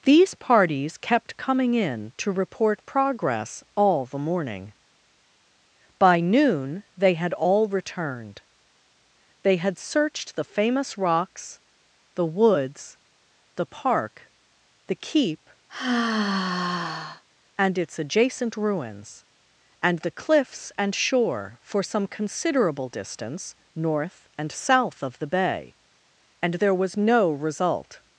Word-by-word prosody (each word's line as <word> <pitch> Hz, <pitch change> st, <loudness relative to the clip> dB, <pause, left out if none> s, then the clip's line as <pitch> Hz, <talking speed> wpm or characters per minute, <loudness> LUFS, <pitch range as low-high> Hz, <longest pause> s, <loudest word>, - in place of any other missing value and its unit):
These 330 Hz, +8 st, +8 dB
parties 165 Hz, -, +3 dB
kept 230 Hz, -1 st, 0 dB
coming 260 Hz, -2 st, +1 dB
in 120 Hz, -, -2 dB
to 205 Hz, -, -1 dB
report 200 Hz, +2 st, 0 dB
progress 235 Hz, -, -1 dB
all 195 Hz, -11 st, +4 dB
the 140 Hz, +3 st, -9 dB
morning: 140 Hz, -, -4 dB, 1.3 s
by 180 Hz, -3 st, +8 dB
noon 180 Hz, -, +2 dB
they 190 Hz, 0 st, +5 dB
had 175 Hz, +1 st, -3 dB
all 210 Hz, +4 st, +3 dB
returned. 150 Hz, -, -6 dB, 1.0 s
They 195 Hz, -1 st, +5 dB
had 185 Hz, +1 st, -2 dB
searched 300 Hz, 0 st, -2 dB
the -, -, -2 dB
famous 245 Hz, +5 st, -1 dB
rocks, 175 Hz, -1 st, -1 dB, 0.6 s
the 175 Hz, -, +1 dB
woods, 165 Hz, -, +2 dB, 0.6 s
the -, -, -1 dB
park, -, -, -3 dB, 0.6 s
the -, -, -3 dB
Keep, 265 Hz, -, -1 dB, 2.1 s
and 190 Hz, -2 st, +2 dB
its 170 Hz, -2 st, -4 dB
adjacent 230 Hz, -, +1 dB
ruins, 145 Hz, -, -5 dB, 0.6 s
and 175 Hz, -1 st, +2 dB
the 175 Hz, 0 st, -5 dB
cliffs 305 Hz, -4 st, +1 dB
and 200 Hz, 0 st, 0 dB
shore 120 Hz, -, 0 dB
for 200 Hz, -2 st, -2 dB
some 200 Hz, +2 st, -2 dB
considerable 210 Hz, -, -1 dB
distance -, -, -9 dB, 0.2 s
north 160 Hz, +1 st, -3 dB
and 150 Hz, +1 st, -6 dB
south 250 Hz, -, +2 dB
of 130 Hz, -2 st, -8 dB
the 155 Hz, -2 st, -6 dB
bay, 185 Hz, -, -1 dB, 0.7 s
and 175 Hz, 0 st, 0 dB
there 195 Hz, +2 st, +3 dB
was 190 Hz, +2 st, -1 dB
no 215 Hz, -3 st, +5 dB
result. 155 Hz, -, -3 dB
185 Hz, 115 wpm, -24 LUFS, 155-220 Hz, 2.1 s, These